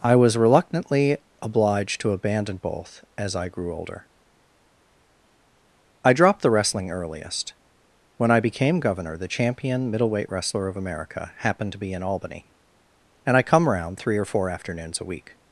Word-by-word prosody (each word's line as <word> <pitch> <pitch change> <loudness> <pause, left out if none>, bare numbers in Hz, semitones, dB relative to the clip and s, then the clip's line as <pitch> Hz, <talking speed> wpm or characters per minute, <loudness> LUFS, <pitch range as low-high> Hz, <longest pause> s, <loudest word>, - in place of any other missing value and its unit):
I 120 0 +6
was 120 -2 +7
reluctantly 140 +3 +4 0.3
obliged 105 -3 +1
to 110 - 0
abandon 105 0 -2
both - - -9
as 100 -2 -4
I 90 0 -4
grew 90 -1 -7
older. 80 - -11 2.0
I 130 - +8
dropped 185 +9 +6
the - - +4
wrestling 105 -3 +2
earliest. 85 -3 -6 0.6
When 115 0 +3
I 115 - +7
became 135 - +1
Governor, 95 - -3
the 90 +3 -8
champion 125 +2 -2
middleweight 110 -3 -1
wrestler 95 +1 -2
of 95 - -6
America 95 -2 -8
happened 100 -3 -3
to - - -14
be 100 -2 -7
in 90 -1 -7
Albany, 95 -1 -7 0.8
and 125 - +4
I 130 - +8
come 160 +5 +5
round 90 0 -2
three 110 -3 -1
or 100 - -1
four 95 -1 -1
afternoons 85 -2 -7
a - - -10
week. - - -12
105 Hz, 160 wpm, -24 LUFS, 95-120 Hz, 2.0 s, I